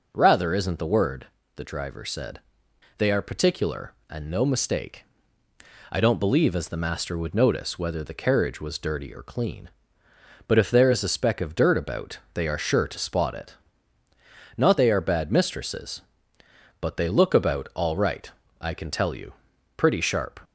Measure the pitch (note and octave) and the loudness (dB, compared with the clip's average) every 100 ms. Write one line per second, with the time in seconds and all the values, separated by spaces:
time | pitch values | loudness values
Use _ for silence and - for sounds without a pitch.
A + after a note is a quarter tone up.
0 | _ - E3+ A#2+ F2 E2+ F2+ E2 D#2+ G#2+ | _ 4 6 6 2 0 0 -2 0 2
1 | D#2+ C2 - _ _ - C#2+ D2 C#2 A1 | 2 -2 -14 _ _ -14 -10 -8 -8 -10
2 | A1 - A#1 - _ _ _ _ _ - | -10 -8 -10 -12 _ _ _ _ _ -2
3 | G#2 G2+ - - F3+ - E2+ A1 G1+ _ | 0 0 -2 0 0 2 -4 -4 -12 _
4 | _ D#2 D2 F2+ C#3 B2+ - D#2+ G1+ - | _ -10 -4 0 0 0 -2 -4 -4 -16
5 | _ _ _ _ _ _ - - - F#2+ | _ _ _ _ _ _ -20 -20 -6 2
6 | A2+ G2 G2 C#3+ C#3+ F2 E2 E2+ E2 E2 | 2 4 2 4 2 0 -4 -4 -4 -4
7 | - E2+ E2 G2 B2 - - - E2+ D#2+ | -4 -4 -2 2 2 2 -6 -6 -4 -4
8 | D2+ - - C3 D2+ - D2+ - D#2 D2+ | -8 -4 0 2 0 -4 -10 -6 -4 -4
9 | C2+ - - - A#2 A1 F2+ _ _ _ | -8 -14 -10 -6 -6 -8 -18 _ _ _
10 | _ _ - - - A2+ G2 A#2+ C3 A#2+ | _ _ -20 -20 2 4 6 6 6 4
11 | F#2+ - A#2+ - D#2 D#2+ E3 A#2+ C#2+ A1+ | 0 0 0 0 -4 2 2 2 -2 -8
12 | G1+ - _ - D#2 D2+ - C3 D2+ - | -8 -16 _ -4 -2 -2 0 0 0 -6
13 | - F#2 C#2+ G#1 - - _ _ _ _ | -4 0 -2 -4 -14 -20 _ _ _ _
14 | _ _ _ - - - C3 - A#2+ G2+ | _ _ _ -20 -16 0 2 4 4 4
15 | E2+ E2+ D#2 C#3 - - - - - - | 2 -2 2 0 0 -6 -10 -10 -12 -14
16 | _ _ _ _ _ _ _ _ E2 - | _ _ _ _ _ _ _ _ -6 -2
17 | E2+ A2 F#3 A#2 F2 C#2+ - - E2 F#2 | 0 4 4 4 2 -2 -6 -4 -2 0
18 | G2 - - _ _ _ D#2+ E2 D#2+ - | 0 -2 -12 _ _ _ -8 -6 -6 -2
19 | F#2 B1 G1+ - _ _ _ - D#3+ F#2+ | -2 -2 -12 -18 _ _ _ 2 2 4
20 | - F2 C2+ - - | 0 -2 -4 -12 -20